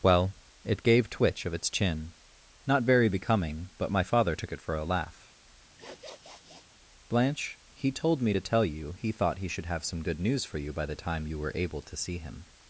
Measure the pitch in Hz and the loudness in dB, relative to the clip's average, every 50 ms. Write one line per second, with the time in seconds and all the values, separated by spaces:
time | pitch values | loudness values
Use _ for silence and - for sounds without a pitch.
0 | - 95 90 90 92 95 - - - - _ - - - 107 - - 117 117 120 | 8 8 6 6 4 2 -2 -8 -20 -20 _ -12 -2 -2 -2 2 6 6 6 6
1 | 110 - - - 127 90 - - - 90 82 82 - - - - 104 92 80 78 | 6 2 0 2 2 2 2 0 -6 -4 -4 -4 -4 -4 0 2 2 2 2 -2
2 | 78 82 - _ - - - - - - _ - - 135 135 139 117 123 127 123 | -6 -8 -12 _ -20 -20 -20 -20 -20 -20 _ -10 -2 0 0 2 4 4 6 6
3 | 117 110 90 92 - - 113 104 85 76 76 80 87 95 _ - 92 - 98 98 | 6 4 2 0 0 2 2 2 2 -2 -4 -8 -10 -12 _ -6 -4 0 0 0
4 | 92 - - 120 110 87 78 - - - 78 76 - - 80 78 78 82 92 90 | 0 2 2 2 2 2 0 -2 -6 -8 -10 -8 -4 -4 -2 -2 0 -2 -2 -2
5 | 76 - - - - - - _ _ - - - - - - - - - - - | -2 -6 -12 -20 -20 -20 -20 _ _ -20 -20 -20 -20 -20 -20 -20 -18 -18 -18 -16
6 | - - - - - - - - - - - - - - _ - - - - - | -16 -18 -18 -18 -20 -20 -20 -20 -20 -20 -20 -20 -20 -20 _ -20 -20 -20 -20 -20
7 | - - 117 120 123 135 147 - - - - - - - - - - 135 131 - | -8 -2 2 2 2 2 0 -4 -8 -10 -10 -16 -20 -20 -12 -2 -2 -2 -2 0
8 | - 160 165 135 123 107 98 95 - - 117 117 110 85 76 78 76 73 87 - | 0 0 2 2 2 2 2 2 0 2 2 2 2 2 0 -6 -8 -8 -8 -4
9 | - 110 107 - 101 85 73 90 95 87 - - 82 85 85 80 - - - 82 | -4 -4 -2 0 0 0 0 -2 -6 -6 -6 -6 -6 -4 -6 -4 -4 -6 -6 -4
10 | 76 85 80 76 87 107 139 131 - - - 78 73 73 71 - 76 76 76 - | -4 -4 -4 -2 -2 -2 -2 -2 -4 -6 -6 -6 -6 -6 -6 -6 -6 -6 -6 -6
11 | - 87 82 80 78 76 78 76 76 76 - 80 90 80 - 73 - - - - | -6 -4 -4 -4 -4 -6 -6 -4 -4 -4 -2 -2 -4 -4 -4 -8 -10 -10 -10 -8
12 | - - 87 85 78 67 53 76 82 - - _ - | -8 -6 -8 -8 -8 -12 -14 -14 -16 -20 -20 _ -20